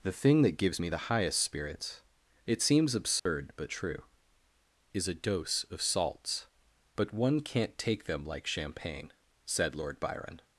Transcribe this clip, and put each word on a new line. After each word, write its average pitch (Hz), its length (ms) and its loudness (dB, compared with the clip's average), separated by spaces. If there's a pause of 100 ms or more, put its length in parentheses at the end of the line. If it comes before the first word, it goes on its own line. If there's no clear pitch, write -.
"The 95 80 0
thing 147 300 6
that 95 160 6
gives 90 240 2
me 85 100 0
the 82 220 -4
highest - 320 2
spirits - 640 -6 (420)
(it 117 160 0
seems 147 320 4
absurd, 80 640 -2
but 76 160 -8
true) - 340 -6 (880)
is 90 140 -2
a 90 80 -2
dose 90 560 -2
of 90 100 -8
salts; - 640 -2 (500)
but 104 160 0
one 127 260 2
can't 120 400 -2
take 110 240 -2
them 76 220 -4
like 76 200 -8
champagne," 78 680 -6 (320)
said - 280 0
Lord 73 280 -6
Byron. - 400 -6 (180)